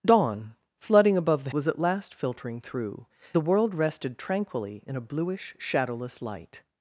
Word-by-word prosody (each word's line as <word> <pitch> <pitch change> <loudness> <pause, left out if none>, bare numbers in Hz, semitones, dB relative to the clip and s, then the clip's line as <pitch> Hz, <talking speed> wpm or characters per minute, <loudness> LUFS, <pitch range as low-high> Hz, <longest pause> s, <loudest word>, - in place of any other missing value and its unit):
Dawn, 115 - +4 0.2
flooding 210 -2 +7
above 160 -5 +2
the 135 - -6
was 150 +2 -1
at 160 - +1
last 180 +4 0
filtering 125 -3 -6
through, 120 -1 -7 0.3
the 170 - +6
world 200 +7 +3
rested 155 -6 -2
tranquilly 180 - -4
in 135 - -7
a 120 -3 -7
bluish, 170 - -4
shadowless 125 -1 -2
light. 105 -8 -10
145 Hz, 160 wpm, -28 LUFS, 120-185 Hz, 0.3 s, flooding